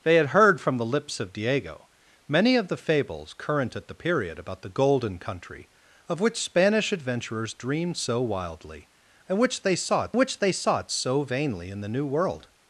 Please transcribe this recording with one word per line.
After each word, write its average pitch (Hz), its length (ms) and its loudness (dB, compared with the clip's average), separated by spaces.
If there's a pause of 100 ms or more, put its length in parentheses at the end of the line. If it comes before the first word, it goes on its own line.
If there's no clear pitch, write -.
They 160 120 6
had 160 120 6
heard 180 320 6
from 135 180 2
the 117 80 0
lips 143 340 -4
of 95 140 -6
Diego 107 540 -4 (400)
many 202 280 4
of 214 140 0
the 165 80 -4
fables 85 560 -2
current 131 420 -4
at - 120 -10
the - 80 -14
period 104 440 -2
about 92 220 -10
the - 80 -12
"golden 123 500 2
country" - 500 -12 (400)
of 165 100 -4
which 226 220 0
Spanish 208 500 2
adventurers 120 640 -4
dreamed 156 440 -4
so 120 240 -2
wildly, 85 680 -6 (400)
and 190 80 0
which 247 240 0
they 185 140 2
sought 170 420 -2
which 247 240 2
they 196 140 2
sought 147 400 -2
so 139 320 0
vainly 120 460 -2
in 101 120 -8
the 104 60 -6
New 131 180 -2
World. 139 440 -2 (200)